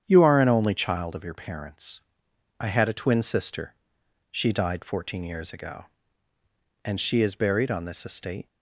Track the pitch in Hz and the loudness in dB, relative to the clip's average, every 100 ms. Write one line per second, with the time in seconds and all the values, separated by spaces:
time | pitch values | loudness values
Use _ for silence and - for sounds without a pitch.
0 | - 185 160 143 131 113 107 95 - 87 | 8 8 8 6 6 4 2 0 -2 -4
1 | 85 85 90 - - 80 73 76 - - | -4 -8 -10 -12 -10 -10 -12 -12 -14 -14
2 | _ _ _ _ _ _ 110 110 107 107 | _ _ _ _ _ _ -2 2 2 2
3 | 135 117 - 104 - - 80 _ _ _ | 2 2 2 0 -2 -4 -12 _ _ _
4 | _ _ _ - 120 107 87 87 - 95 | _ _ _ -4 -2 0 -2 -4 -6 -8
5 | - 95 87 82 80 82 82 76 - _ | -6 -8 -8 -8 -10 -12 -14 -14 -18 _
6 | _ _ _ _ _ _ _ _ - 98 | _ _ _ _ _ _ _ _ -6 -4
7 | - 120 107 - 104 101 131 95 85 85 | 0 2 0 0 -2 0 -2 -4 -6 -8
8 | - - 92 95 - _ | -6 -6 -6 -10 -14 _